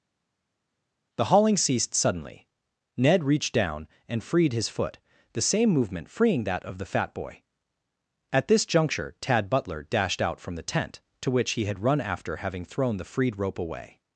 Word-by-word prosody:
The -, -, +1 dB
hauling 210 Hz, +1 st, +6 dB
ceased 120 Hz, -7 st, +2 dB
suddenly. 75 Hz, -7 st, -1 dB, 0.5 s
Ned 150 Hz, +9 st, +5 dB
reached 145 Hz, 0 st, +1 dB
down 80 Hz, -, -1 dB, 0.2 s
and 115 Hz, -2 st, -4 dB
freed 165 Hz, -6 st, +2 dB
his 115 Hz, -3 st, -1 dB
foot, -, -, -5 dB, 0.4 s
the -, -, -2 dB
same 225 Hz, +4 st, +4 dB
movement 115 Hz, -, 0 dB
freeing 225 Hz, -, +2 dB
that 90 Hz, -3 st, -3 dB
of 95 Hz, -, -11 dB
the 95 Hz, -, -8 dB
fat -, -, -2 dB
boy. -, -, -11 dB, 0.9 s
At 135 Hz, 0 st, +2 dB
this 220 Hz, 0 st, +6 dB
juncture 160 Hz, -8 st, +1 dB
Tad 115 Hz, -7 st, +1 dB
Butler 105 Hz, -, -1 dB
dashed 75 Hz, -, 0 dB
out -, -, -2 dB
from 85 Hz, -, -9 dB
the 80 Hz, -, -9 dB
tent, -, -, -4 dB, 0.2 s
to -, -, -2 dB
which 125 Hz, -2 st, +1 dB
he 110 Hz, -, -2 dB
had 100 Hz, 0 st, -5 dB
run 140 Hz, +3 st, +3 dB
after -, -, -5 dB
having 95 Hz, -3 st, -6 dB
thrown 125 Hz, +3 st, -2 dB
the 90 Hz, -, -8 dB
freed 125 Hz, -3 st, -2 dB
rope 95 Hz, -2 st, -4 dB
away. 85 Hz, -3 st, -9 dB
120 Hz, 180 wpm, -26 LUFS, 95-150 Hz, 0.9 s, hauling